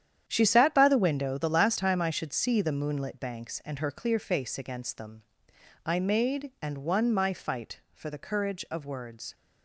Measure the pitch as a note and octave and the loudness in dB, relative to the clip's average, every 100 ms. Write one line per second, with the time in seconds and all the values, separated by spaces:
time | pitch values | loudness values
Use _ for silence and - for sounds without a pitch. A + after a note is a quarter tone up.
0 | _ _ _ - A3 A#3+ D4+ C#4 C#4 C4+ | _ _ _ 2 6 6 6 6 6 6
1 | F#3 C#3+ C3+ C#3 D#3+ D#3+ G#3+ - F#3+ F3+ | 4 2 0 0 2 2 2 2 0 0
2 | E3 - D#3 - - A3+ D#3+ C#3+ D3 D3 | 0 -2 -6 -4 0 2 2 0 -2 -2
3 | C#3 - B2+ A#2 A#2 - - C#3 D3 - | -4 -6 -8 -8 -10 -10 -8 -4 -4 -2
4 | A#3 A3+ - E3+ B2+ - C3 B2+ A#2+ - | -2 -2 0 -2 -2 -8 -6 -6 -8 -10
5 | A2 A2 _ _ _ _ - - - F3 | -12 -14 _ _ _ _ -20 -10 -2 0
6 | F#3+ G#3+ B3 C#4 C#4 _ D3+ C#3+ C#3+ G3 | 2 2 2 -2 -6 _ -6 -4 -2 2
7 | A#3+ G3+ F#3+ F#3 - B2+ A2+ - _ _ | 2 2 0 -2 -4 -6 -8 -16 _ _
8 | D3+ C#3 - G#3 G3+ F#3 - D#3+ C#3+ C3+ | -8 -8 -4 -2 -2 -4 -6 -8 -6 -8
9 | A#2+ A2+ - - _ _ | -8 -12 -16 -16 _ _